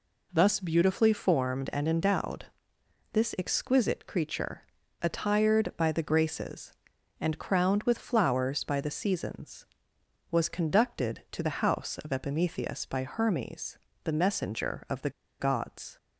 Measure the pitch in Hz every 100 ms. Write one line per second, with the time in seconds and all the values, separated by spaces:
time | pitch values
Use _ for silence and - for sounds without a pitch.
0 | _ _ _ 170 202 - 175 160 185 -
1 | 220 214 - 147 127 131 135 143 151 165
2 | 196 185 - - - _ _ _ _ _
3 | _ 208 233 - 180 - - 262 190 -
4 | - 180 156 - - - _ _ _ _
5 | 165 - 208 208 214 220 202 - 165 160
6 | 160 156 160 - - - - _ _ _
7 | _ _ 160 156 - 185 180 202 240 240
8 | - 233 156 127 131 143 - 143 143 -
9 | 208 180 113 - 143 - - _ _ _
10 | _ _ _ 165 160 - 160 185 247 -
11 | 117 92 _ - 156 - 208 131 - -
12 | 156 135 139 147 175 - - - - 131
13 | 131 - 226 160 - - - - _ _
14 | - 151 185 - 95 110 60 - - 131
15 | 143 - _ _ 139 123 113 - - -
16 | _